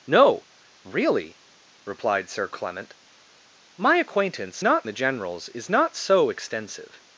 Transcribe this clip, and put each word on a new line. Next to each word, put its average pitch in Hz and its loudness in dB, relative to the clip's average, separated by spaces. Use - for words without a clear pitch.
"No, 147 4
really," 113 -2
replied 98 -2
Sir 98 -4
Clement, 92 -10
"my 269 4
acquaintance 185 -2
not 220 2
the 107 -6
generals 107 -4
is 117 -12
not 277 2
so 175 4
extensive." - -10